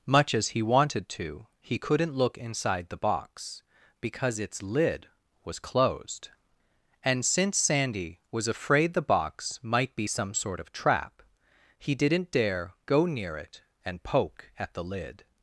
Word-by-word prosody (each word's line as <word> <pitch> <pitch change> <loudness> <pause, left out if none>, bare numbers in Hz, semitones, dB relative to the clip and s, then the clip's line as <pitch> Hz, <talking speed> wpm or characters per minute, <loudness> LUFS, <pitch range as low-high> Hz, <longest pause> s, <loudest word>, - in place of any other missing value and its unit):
Much 145 +2 +6
as 110 -2 +2
he 115 - -2
wanted 120 -3 +3
to, - - -9
he - - -3
couldn't 155 0 +1
look 125 -3 +1
inside 100 -7 -3
the - - -9
box, - - -3 0.4
because 120 0 -2
its 100 -1 -7
lid 95 - 0 0.4
was - - -8
closed. - - 0 0.7
And 130 -2 +2
since 195 +2 +4
Sandy 110 - +2
was 115 -1 -1
afraid 145 +8 +3
the 180 - +2
box 150 - 0
might 120 +3 +1
be 110 -2 -2
some 100 -1 -2
sort 95 -5 -1
of 85 - -12
trap, - - 0 0.6
he 145 - -2
didn't 170 +7 +2
dare 95 -4 0
go 150 +3 +5
near 105 - -4
it - - -13 0.2
and 90 -1 -7
poke - - -1
at - - -7
the 85 - -6
lid. 95 +1 -9
115 Hz, 155 wpm, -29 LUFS, 100-145 Hz, 0.7 s, Much